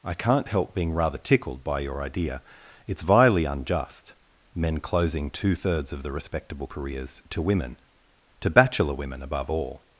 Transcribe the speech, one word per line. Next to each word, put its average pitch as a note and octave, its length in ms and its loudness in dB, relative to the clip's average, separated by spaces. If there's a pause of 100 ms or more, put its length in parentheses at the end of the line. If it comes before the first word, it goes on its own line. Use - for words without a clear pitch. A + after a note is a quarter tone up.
I F2 120 -4
can't A#2 320 2
help G2 260 0
being E2 200 0
rather D#2+ 240 0
tickled C2 460 0
by C#2+ 180 -2
your C#2 200 -6
idea. C#2 400 -4 (460)
It's G2 160 -6
vilely G2+ 440 6
unjust, C#2+ 680 -4 (380)
men D#2+ 260 0
closing D#2 500 0
two G2 260 0
thirds D#2+ 360 -2
of C#2 120 -8
the C#2+ 80 -6
respectable C#2+ 560 -8
careers C2 640 -8
to F2 120 -4
women, D#2+ 360 0 (640)
to - 80 0
bachelor E2+ 440 4
women C2+ 280 -6
above C#2 280 -4
all..." C#2+ 360 -4 (140)